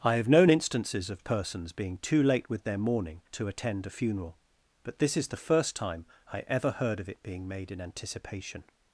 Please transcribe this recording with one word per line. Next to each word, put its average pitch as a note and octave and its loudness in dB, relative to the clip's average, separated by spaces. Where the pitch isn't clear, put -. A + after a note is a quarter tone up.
"I A#2 4
have A#2 0
known D#3+ 10
instances A2+ 2
of G2 -10
persons F#2 -4
being F#2 -6
too D3+ 2
late C3+ 4
with A2 -4
their G2+ -2
mourning G#2 -2
to G#2+ -4
attend G2 -4
a G2+ -8
funeral, G2 -4
but - -12
this D3 2
is C#3 -2
the - -6
first - 0
time E2+ -6
I - -8
ever C3 0
heard G#2+ -2
of F#2+ -8
it - -14
being F#2 -8
made F#2+ -8
in F#2 -10
anticipation." - -10